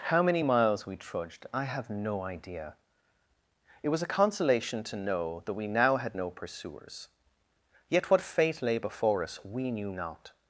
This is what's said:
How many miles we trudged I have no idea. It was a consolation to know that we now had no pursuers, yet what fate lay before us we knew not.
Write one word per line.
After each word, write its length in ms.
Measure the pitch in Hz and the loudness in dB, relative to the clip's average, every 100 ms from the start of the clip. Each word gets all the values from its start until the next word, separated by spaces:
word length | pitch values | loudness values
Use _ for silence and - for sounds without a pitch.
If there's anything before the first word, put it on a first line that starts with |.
How 160 | - 165 | 2 2
many 220 | 180 170 | 4 2
miles 440 | 143 120 113 104 - | 4 6 4 2 -4
we 100 | 95 | -10
trudged 500 | - 92 85 - - | -6 -6 -6 -12 -8
I 120 | 127 135 | -6 -4
have 240 | 135 120 | -6 -6
no 340 | 104 107 104 | -4 -4 -4
idea. 500 | 92 87 92 85 76 - _ _ _ _ _ _ _ _ _ - | -6 -10 -10 -10 -10 -14 _ _ _ _ _ _ _ _ _ -6
It 60 | 147 | -2
was 120 | 160 | -2
a 60 | 170 | -2
consolation 760 | - 208 208 156 120 - 113 | 4 4 4 4 4 2 -6
to 120 | 107 107 | -6 -6
know 480 | 98 92 82 82 - | -2 -2 -2 -6 -6
that 80 | |
we 140 | 101 107 | -4 -2
now 300 | 110 127 131 | 4 4 4
had 180 | 123 | -2
no 160 | 95 90 | -4 -6
pursuers, 800 | 90 90 - 90 69 - - - _ _ _ _ _ _ _ _ | -6 -12 -10 -12 -12 -16 -18 -18 _ _ _ _ _ _ _ _
yet 200 | 175 - | 0 6
what 120 | 190 | 4
fate 400 | - - 160 151 | 4 2 2 2
lay 160 | 120 117 | 0 0
before 480 | 104 - 110 101 | -2 0 2 2
us 160 | 80 - | -2 -8
we 280 | 95 117 131 | -10 -6 -4
knew 180 | 110 101 | -4 -4
not. 420 | 92 85 - - _ | -4 -6 -8 -18 _